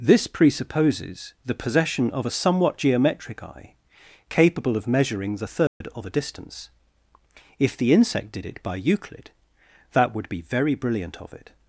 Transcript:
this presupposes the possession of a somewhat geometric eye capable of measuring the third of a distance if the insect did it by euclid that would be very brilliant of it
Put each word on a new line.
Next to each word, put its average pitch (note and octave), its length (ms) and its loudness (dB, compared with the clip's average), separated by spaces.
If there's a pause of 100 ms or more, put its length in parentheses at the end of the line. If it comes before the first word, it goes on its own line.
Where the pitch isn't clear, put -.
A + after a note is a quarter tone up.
this G3+ 220 6
presupposes C#3 1080 0 (120)
the B2 80 -4
possession C3 560 0
of B2 180 -4
a A#2 40 -2
somewhat F3+ 480 0
geometric C3 680 0
eye - 300 -18 (560)
capable E3 480 2
of G#2 100 -4
measuring G#2+ 480 0
the G2 120 -6
third - 500 -2
of G#2 100 -10
a - 60 -10
distance - 580 -8 (920)
if C3 200 0
the B2 160 4
insect A2 360 2
did F#2+ 160 -10
it - 160 -12
by F#2 140 -6
euclid B2 560 -4 (640)
that B2 200 2
would G#2+ 140 -6
be F2 140 -8
very C3 340 -2
brilliant G#2 460 -4
of E2+ 120 -16
it - 180 -20 (180)